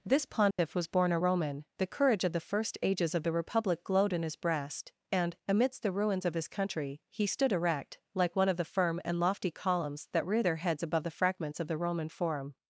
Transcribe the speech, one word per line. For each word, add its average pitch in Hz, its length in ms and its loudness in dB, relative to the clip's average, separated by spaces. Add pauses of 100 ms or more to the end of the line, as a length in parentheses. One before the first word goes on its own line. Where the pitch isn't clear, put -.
This 254 220 2
pontiff 196 480 0
was 175 140 -2
born 180 240 2
a 170 80 2
Roman; 165 480 0 (100)
the 185 120 -2
courage 254 360 2
of 175 80 0
the 165 80 -2
first - 420 -4
ages 185 320 0
of 160 100 0
the 165 100 0
republic 175 500 0
glowed 190 300 2
in 170 100 -2
his 160 140 -6
breast; 151 560 -4 (180)
and, 175 240 0 (100)
amidst 220 380 0
the 196 80 0
ruins 196 320 0
of 170 120 0
his 165 120 -2
country, 151 640 -4
he - 160 -2
stood 254 260 0
erect, 170 480 -2 (140)
like 180 200 2
one 190 140 4
of 180 80 2
the 170 80 -2
firm 170 400 0
and 170 160 -2
lofty 180 320 0
columns 160 640 -2
that 165 120 0
rear 214 160 0
their 170 180 2
heads 165 260 -2
above 156 180 0
the 165 80 -4
fragments 180 500 -2
of 156 60 0
the 156 120 -2
Roman 170 320 -2
forum. 143 440 -4 (220)